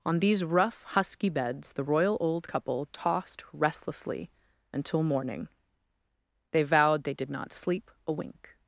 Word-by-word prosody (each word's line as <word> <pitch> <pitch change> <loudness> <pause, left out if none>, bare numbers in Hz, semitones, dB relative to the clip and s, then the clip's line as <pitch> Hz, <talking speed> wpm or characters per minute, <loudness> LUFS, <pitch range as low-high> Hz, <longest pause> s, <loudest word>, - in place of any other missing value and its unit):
On 165 0 +2
these 200 0 +4
rough 180 +7 +3
husky 195 +1 +1
beds 130 -6 -3
the 140 - -3
royal 160 +10 +3
old 165 0 -1
couple - - -3
tossed - - -2
restlessly - - -3 0.4
until 150 +3 -1
morning. 135 -4 -1 1.0
They 160 -1 +5
vowed 150 0 +6
they 140 - -2
did 135 0 -6
not - - -7
sleep 180 +1 -3 0.2
a - - +1
wink. 155 - -9
160 Hz, 145 wpm, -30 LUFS, 140-180 Hz, 1.0 s, vowed